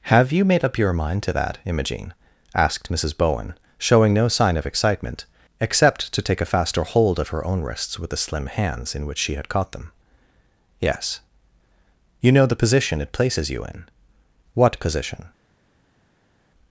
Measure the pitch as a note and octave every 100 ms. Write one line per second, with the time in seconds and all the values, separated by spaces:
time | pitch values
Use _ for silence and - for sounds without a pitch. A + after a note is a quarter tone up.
0 | - A#2 B2+ E3 G3 F3 C3 - G2+ E2+
1 | D2+ G2 - D2 C#2 - - D#2+ C#2 A1
2 | G1+ - _ _ _ - D#2 - - D#2+
3 | D#2 - E2 B1+ G#1+ - _ _ - A#2
4 | A2 G#2 A#2 - G#2+ E2 - - A2 G2+
5 | - - - _ _ _ A2+ - D3 -
6 | - - - - - F#2 E2 - D#2 A#2
7 | A2 E2 D2 D#2 E2 F#2 C#2 A1+ - -
8 | D#2+ - - D#2 C2+ - G2 A#1 - C#2+
9 | D2 C#2+ - C#2+ - G2 F#2+ - E2+ _
10 | _ _ _ _ _ _ _ _ E2 -
11 | - - _ _ _ _ _ _ _ _
12 | _ _ B2 C#3 C3 - A2 C3 - D#2
13 | C#2+ - B2+ - D2+ B1 - - - _
14 | _ _ _ _ _ A#2+ B2 - E2+ D2+
15 | - - F2 _ _ _ _ _ _ _
16 | _ _ _ _ _ _ _